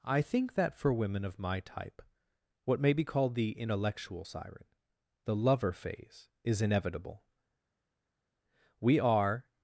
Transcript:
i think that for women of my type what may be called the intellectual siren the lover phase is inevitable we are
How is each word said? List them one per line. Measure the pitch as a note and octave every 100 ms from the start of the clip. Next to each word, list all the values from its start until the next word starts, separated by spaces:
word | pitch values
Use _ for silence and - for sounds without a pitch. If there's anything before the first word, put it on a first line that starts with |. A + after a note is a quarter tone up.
i | A#2+ C#3
think | D3+ B3 B3+
that | - F3
for | - C#3
women | A#2 G#2 G2
of | G2 -
my | F#2 F#2
type | - - - - - _ _ _ _ _
what | - C3
may | C#3+
be | D3
called | D3+ C#3 C3
the | A#2+ A2
intellectual | A2 A#2 G2+ G#2 - - F2
siren | F#2 - F#2+ - - _ _ _ _ _
the | -
lover | G#2+ A#2+ C3 F#2+
phase | - - - - - - _
is | A#2 G#2
inevitable | G#2+ G#2 F2+ F2 E2+ - _ _ _ _ _ _ _ _ _ _ _ _ _ _ _ _
we | A#2 D3+
are | B2 A2 G2 A#2 - _